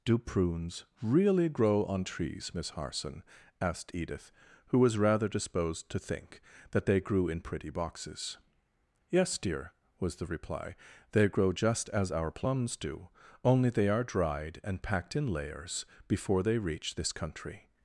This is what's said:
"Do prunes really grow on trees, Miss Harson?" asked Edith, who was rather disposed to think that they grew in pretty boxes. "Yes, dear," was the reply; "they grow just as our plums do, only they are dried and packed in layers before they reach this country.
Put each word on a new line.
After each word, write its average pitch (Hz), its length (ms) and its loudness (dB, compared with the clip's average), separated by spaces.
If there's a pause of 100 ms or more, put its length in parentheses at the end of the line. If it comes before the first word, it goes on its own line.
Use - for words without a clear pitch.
"Do 113 140 4
prunes 85 680 -2 (180)
really 175 440 4
grow 107 380 4
on 95 180 -2
trees, - 520 -6
Miss 82 160 -6
Harson?" 69 520 -8 (360)
asked - 340 -4
Edith, 80 380 -8 (360)
who 127 120 4
was 120 180 6
rather 107 300 4
disposed 85 640 -2
to 95 100 -4
think - 420 -10 (300)
that - 160 0
they 98 160 4
grew 92 260 2
in 82 140 -2
pretty - 280 -8
boxes. 78 680 -8 (720)
"Yes, 180 300 0
dear," 76 340 -4 (260)
was 90 180 -2
the 87 100 -6
reply; - 500 -8 (340)
"they 107 160 6
grow 95 240 4
just 110 380 0
as 98 240 0
our 80 180 0
plums 131 480 -2
do, 80 320 -8 (340)
only 127 280 6
they 104 180 2
are 110 140 2
dried 80 600 -2
and 95 200 -6
packed 95 320 -4
in 147 100 0
layers 73 600 -6 (200)
before 92 360 2
they 110 160 2
reach 82 380 -4
this - 180 -4
country. - 560 -10 (140)